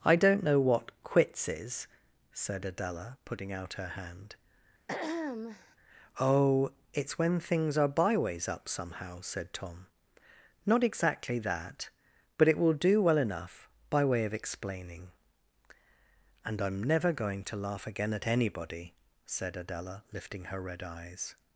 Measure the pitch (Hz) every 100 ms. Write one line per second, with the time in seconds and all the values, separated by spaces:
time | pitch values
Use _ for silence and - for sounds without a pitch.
0 | 170 170 196 202 160 143 131 117 - _
1 | - 175 - - - 80 113 - - _
2 | _ _ _ - - 98 95 90 92 85
3 | 104 131 - 101 98 95 92 - 92 98
4 | 87 90 104 - _ _ _ _ - -
5 | 320 330 311 233 226 208 - _ _ -
6 | - - 131 139 139 135 135 _ _ -
7 | 139 - 170 175 - 165 160 147 143 143
8 | 185 220 107 87 - 85 - - 87 -
9 | 92 87 - 98 85 - 92 87 92 _
10 | _ _ - - - _ - 233 233 -
11 | 165 - - 123 107 85 82 - - _
12 | _ _ _ - 156 156 165 147 180 214
13 | 180 156 117 85 90 - - _ _ 143
14 | 139 120 107 104 - - 101 92 87 85
15 | 90 _ _ _ _ _ _ - _ _
16 | _ _ _ _ 117 107 98 95 120 160
17 | 175 151 104 98 - 104 101 101 - 95
18 | 107 104 113 120 113 - 82 85 87 _
19 | _ _ - - 92 87 87 87 92 98
20 | _ 101 - 98 90 95 92 87 90 85
21 | 85 90 - - _